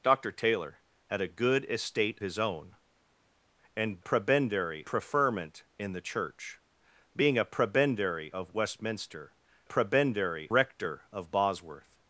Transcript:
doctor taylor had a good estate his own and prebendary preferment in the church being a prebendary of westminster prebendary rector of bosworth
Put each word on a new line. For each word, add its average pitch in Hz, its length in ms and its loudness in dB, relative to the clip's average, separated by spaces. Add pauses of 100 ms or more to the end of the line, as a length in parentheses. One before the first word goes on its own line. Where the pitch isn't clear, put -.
doctor 131 280 4
taylor 92 480 0 (320)
had 101 100 -2
a 92 60 0
good 123 420 2
estate 110 500 -2
his 95 200 -6
own 90 360 -4 (1000)
and 107 260 -2
prebendary 101 880 0
preferment 107 800 -2 (140)
in 101 140 -6
the 90 100 -6
church - 580 -8 (560)
being 139 220 4
a 104 80 2
prebendary 101 840 0
of 92 240 -8
westminster 107 800 -6 (280)
prebendary 104 880 0
rector 104 580 0
of 90 200 -8
bosworth 87 680 -2 (120)